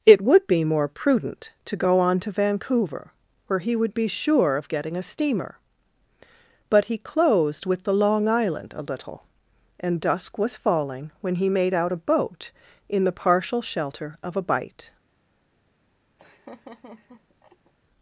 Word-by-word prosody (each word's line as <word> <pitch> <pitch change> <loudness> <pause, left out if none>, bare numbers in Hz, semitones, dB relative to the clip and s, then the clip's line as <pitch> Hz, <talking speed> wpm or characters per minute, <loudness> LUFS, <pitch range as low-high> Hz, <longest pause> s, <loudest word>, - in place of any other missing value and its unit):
It 215 -3 +11
would 375 - +6
be 165 - +3
more 155 -2 +1
prudent 280 - -1
to 205 - -5
go 185 +1 +3
on 180 0 +3
to 210 +2 -6
Vancouver, 205 - -1 0.3
where 190 -1 -1
he 235 +7 -2
would 225 -2 -1
be 225 0 0
sure 220 - +2
of 145 - -7
getting 160 +2 -4
a 180 - -4
steamer, 295 +7 -3 1.1
but 210 -1 +6
he 230 -1 -4
closed 200 - +1
with 185 0 -1
the 195 - 0
long 210 +1 +3
island 220 -8 -1
a 150 - -7
little, 135 -2 -10 0.5
and 175 -1 -2
dusk 180 +6 -2
was 215 +4 -1
falling 145 -2 -2
when 185 -3 -3
he 190 +2 +1
made 185 -1 +1
out 175 +1 0
a 180 - -2
boat 320 - -2 0.4
in 195 -2 0
the 185 - +2
partial 185 +7 +1
shelter 155 -4 -6
of 180 +2 -6
a - - 0
bight. 185 - -4
190 Hz, 150 wpm, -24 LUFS, 170-220 Hz, 1.1 s, It